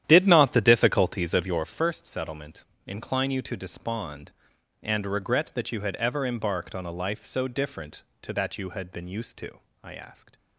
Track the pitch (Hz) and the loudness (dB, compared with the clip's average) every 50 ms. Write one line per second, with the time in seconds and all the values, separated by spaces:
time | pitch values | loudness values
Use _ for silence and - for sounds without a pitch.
0 | _ - 156 180 185 196 175 160 139 127 - 120 95 117 117 - - 107 - 110 | _ 8 6 8 8 8 8 8 8 6 4 4 8 8 8 8 6 4 6 4
1 | 95 87 - 101 87 85 - 90 87 92 87 82 78 - - - 160 170 160 - | 2 2 2 -4 -2 2 2 0 0 0 -2 -2 -2 -4 -4 -2 -2 -2 -2 -6
2 | _ - - 90 78 80 80 76 76 73 - - - _ _ _ _ - 101 107 | _ -10 -8 -6 -6 -6 -8 -12 -12 -14 -16 -20 -20 _ _ _ _ -10 -10 -10
3 | - - 131 131 131 135 135 131 127 - 127 95 95 92 - - _ 117 113 113 | -6 -4 -2 -2 0 0 -2 -4 -4 -6 -8 -8 -8 -10 -12 -8 _ -4 -4 -4
4 | 92 76 73 71 73 - _ _ _ _ _ _ _ _ _ _ - - 107 107 | -6 -8 -10 -12 -16 -18 _ _ _ _ _ _ _ _ _ _ -4 -2 -2 0
5 | 98 101 98 101 95 113 120 139 156 - _ 123 113 - 120 104 98 101 90 - | 0 -2 -2 -2 0 0 0 0 0 -2 _ -6 -6 -4 -6 -4 -4 -4 -4 -2
6 | 113 123 127 147 135 127 123 113 110 104 98 87 85 - - 95 90 87 85 87 | -2 -2 -2 -2 -4 -4 -4 -2 -2 -2 -2 -2 -6 -6 -8 -8 -6 -6 -6 -4
7 | 90 98 107 - - - - 131 127 131 120 139 139 - - - 76 76 - - | -4 -4 -4 -6 -8 -6 -4 -2 -2 -2 -2 -4 -4 -4 -6 -12 -12 -12 -14 -18
8 | _ _ _ _ - - 104 101 98 92 - - 95 90 - 98 95 87 - 92 | _ _ _ _ -12 -6 -4 -4 -4 -4 -4 -6 -8 -6 -6 -8 -10 -8 -8 -10
9 | 87 90 95 107 117 - - - - - - - _ _ _ _ - 92 - 78 | -8 -6 -6 -8 -8 -8 -10 -12 -12 -12 -12 -18 _ _ _ _ -16 -14 -14 -14
10 | 73 - - - - - _ _ _ _ _ | -14 -16 -20 -20 -20 -20 _ _ _ _ _